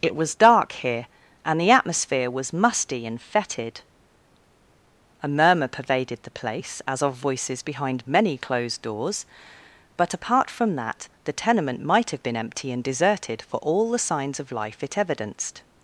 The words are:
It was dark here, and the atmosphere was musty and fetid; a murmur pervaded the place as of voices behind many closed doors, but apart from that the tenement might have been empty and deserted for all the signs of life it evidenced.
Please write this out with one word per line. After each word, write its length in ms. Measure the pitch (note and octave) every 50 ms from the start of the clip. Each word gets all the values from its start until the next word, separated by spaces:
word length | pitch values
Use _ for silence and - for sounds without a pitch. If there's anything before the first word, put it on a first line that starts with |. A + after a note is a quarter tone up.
It 140 | - E3 -
was 200 | D3+ D#3+ D3+ -
dark 360 | _ G#3+ A#3 A#3+ G3+ - -
here, 340 | - - - B2+ A#2+ A#2 A#2+ - _ _ _ _ _ _ -
and 160 | D#3 D#3+ D#3+
the 100 | E3+ G3
atmosphere 600 | B3 B3+ - - E3 - - - C#3+ C3 B2 B2
was 240 | B2 C3 C3 - -
musty 520 | E3 G#3 A#3+ - - - - C#3 B2 A2+
and 140 | A2+ A2+ A#2
fetid; 600 | - - - G#3+ G3+ - - - A2+ A2+ _ - _ _ _ _ _ _ _ _ _ _ _ _ _ _ _ _ _ _ _ _ _ _ _ _ _ _ _ _
a 60 | - C#3+
murmur 400 | C#3+ D3 D#3+ E3+ F3+ E3+ C#3 B2
pervaded 540 | - - C3 - C3+ C3 C3 - A#2+ -
the 80 | - -
place 500 | _ - - A2+ A2 D3+ - - - - - -
as 140 | C3+ C3
of 140 | C#3+ C#3 C3
voices 460 | B2+ C3+ C#3+ C3 B2 - - C3 -
behind 460 | - D#3 C#3 B2+ C#3+ C3 C3 B2 - C3+
many 300 | C#3+ F#3 A3+ F#3+ C#3+ B2+
closed 420 | - - C3 A#2+ A#2+ A#2 - -
doors, 460 | - A2+ G#2+ G#2 B2 F3 G#3+ - - _ - - - - - - - - - - _ _ _ -
but 160 | F3 - -
apart 360 | - - - A#3+ C4 - -
from 260 | - - A#3+ A3 E3+
that 340 | C3 A2+ A2+ - _ - - _ _ _
the 80 | - D3
tenement 480 | - - A3 A#3+ G#3+ D#3 C3+ B2 -
might 300 | - D3 F3+ A3+ A#3+ -
have 100 | - C3
been 160 | - B2+ A#2 A#2
empty 340 | A2 A2+ - - - C3
and 100 | B2 B2
deserted 600 | A#2+ B2+ C3 B2 E3+ G3 G#3 F#3+ - - A2+ A2
for 160 | - _ - -
all 320 | - D3 E3 G3+ A3+ A3+
the 80 | A#3+ A#3
signs 420 | - - F3 D3 C3+ C#3+ C3+ -
of 120 | C#3+ C3
life 300 | C3 A2+ G#2+ G#2+ - -
it 140 | - C#3 -
evidenced. 680 | G3+ G#3 F3+ D3 - G#2+ G#2 - - - - _ - _ _ _ _